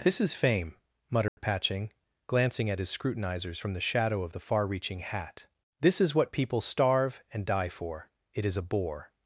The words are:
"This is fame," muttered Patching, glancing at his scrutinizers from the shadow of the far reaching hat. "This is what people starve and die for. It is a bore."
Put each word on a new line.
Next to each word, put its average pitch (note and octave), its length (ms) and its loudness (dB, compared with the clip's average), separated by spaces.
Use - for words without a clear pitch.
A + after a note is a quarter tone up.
"This - 180 4
is G#3 140 4
fame," G2 440 0
muttered A2 300 0
Patching, G2+ 500 -2
glancing B2 460 2
at F#2+ 80 -2
his F#2 100 0
scrutinizers F#2 680 -4
from G2+ 160 -4
the F2+ 80 -4
shadow A2 420 0
of E2+ 100 -6
the F#2 80 -10
far G#2 280 0
reaching F#2+ 320 -4
hat. - 480 -8
"This F3 200 6
is E3 120 4
what D3+ 240 2
people B2 240 0
starve C3 640 2
and G#2 140 -4
die F#2+ 220 0
for. E2 420 -10
It G#2 100 -2
is G2 140 0
a F2+ 40 -4
bore." F2 480 -4